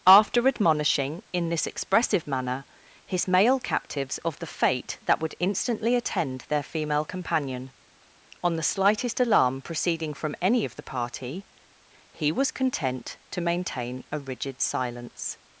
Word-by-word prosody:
After 215 +6 +9
admonishing 155 - +2
in 175 -2 0
this 165 -2 0
expressive 195 -4 +2
manner 130 -1 -2 0.4
his 185 0 -1
male 205 +9 +5
captives 140 - -2
of 165 -2 -2
the 170 - -6
fate 125 -4 0
that - - +3
would 160 -1 -3
instantly 220 +6 +1
attend 135 - -2
their 150 -1 +1
female 150 0 -1
companion, 140 -8 -3 0.7
on 175 -1 +2
the 160 -2 +1
slightest 210 +5 +2
alarm 135 - +4
proceeding 165 0 -1
from 150 0 -4
any 220 +6 +3
of - - -8
the - - -12
party, 125 +8 -5 0.7
he 150 -1 0
was 270 +7 +2
content 145 - -2
to 180 - -3
maintain 135 -8 -2
a 150 - -2
rigid 135 -1 -6
silence. 120 -1 -2
160 Hz, 140 wpm, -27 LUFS, 135-190 Hz, 0.7 s, After